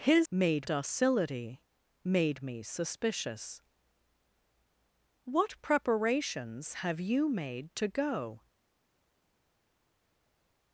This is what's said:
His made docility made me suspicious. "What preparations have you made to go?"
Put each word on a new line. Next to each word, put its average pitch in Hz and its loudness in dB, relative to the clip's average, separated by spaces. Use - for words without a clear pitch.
His 330 6
made 170 2
docility 147 0
made 165 2
me 123 -8
suspicious. - -6
"What 320 0
preparations 220 0
have 170 -2
you 254 2
made 143 -4
to 220 0
go?" 190 -4